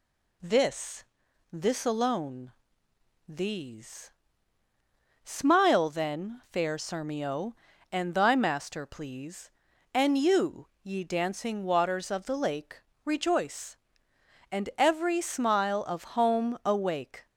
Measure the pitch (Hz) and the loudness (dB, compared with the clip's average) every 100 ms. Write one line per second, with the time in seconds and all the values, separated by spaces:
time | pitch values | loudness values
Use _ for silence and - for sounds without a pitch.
0 | _ _ _ _ 175 226 214 - - - | _ _ _ _ 0 2 2 -2 -12 -14
1 | - _ _ _ _ 165 190 254 254 220 | -20 _ _ _ _ -2 0 0 -2 0
2 | 247 226 143 127 127 _ _ _ _ _ | 0 0 -4 -10 -14 _ _ _ _ _
3 | _ _ - 151 196 208 135 110 113 - | _ _ -16 -6 -4 -4 -8 -14 -16 -18
4 | - _ _ _ _ _ _ _ _ _ | -20 _ _ _ _ _ _ _ _ _
5 | _ _ - - 277 359 381 220 160 156 | _ _ -14 0 4 6 8 6 2 0
6 | 156 151 196 240 _ 180 160 156 - 165 | -2 -4 -8 -12 _ -2 -2 -2 -6 -6
7 | 151 147 143 139 214 - _ _ _ 185 | -4 -4 -2 -2 -6 -10 _ _ _ -4
8 | 175 185 208 269 190 143 - 160 139 - | -2 4 4 6 2 0 -6 -12 -12 -10
9 | 143 127 147 180 - _ _ _ _ 247 | -10 -10 -12 -14 -20 _ _ _ _ 0
10 | 285 277 302 381 170 - - _ 196 190 | 2 4 4 4 2 -4 -20 _ -8 -6
11 | 175 175 180 196 233 214 185 175 175 185 | -2 -2 -2 -4 -6 -4 2 2 4 -2
12 | - 190 185 269 247 147 - - _ _ | -4 -6 -4 -2 -2 -2 -8 -20 _ _
13 | - 302 339 339 147 - - - _ _ | -4 -2 2 2 0 -10 -16 -18 _ _
14 | _ _ _ _ _ 196 202 - 294 320 | _ _ _ _ _ -6 -4 4 4 4
15 | 349 339 - - 233 208 202 202 - 175 | 0 0 -2 -2 2 2 2 0 -2 -8
16 | - 233 233 226 233 240 202 208 190 151 | -4 2 2 2 0 -2 0 2 0 -2
17 | 127 - _ | -6 -16 _